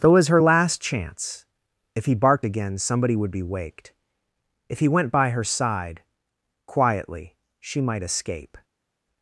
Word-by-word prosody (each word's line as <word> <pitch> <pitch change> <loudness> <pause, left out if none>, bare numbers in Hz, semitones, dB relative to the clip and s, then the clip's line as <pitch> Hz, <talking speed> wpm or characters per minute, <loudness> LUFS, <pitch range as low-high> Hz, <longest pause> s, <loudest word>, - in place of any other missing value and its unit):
Though 160 +4 +8
as 180 -4 +6
her 170 -1 +6
last 165 +1 +4
chance. 100 - -6 0.5
If 110 - -6
he 135 - +2
barked 130 +1 +3
again, 100 -3 -5
somebody 120 +4 0
would 105 -3 -3
be 95 - -6
waked; 90 -3 -10 0.7
if - - -9
he 150 - +4
went 165 -4 +1
by 135 0 +3
her 120 -1 -3
side 100 - -3 0.6
quietly, - - -2 0.2
she 145 - -6
might 115 -7 -3
escape. 90 - -6
120 Hz, 150 wpm, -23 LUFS, 100-145 Hz, 0.7 s, Though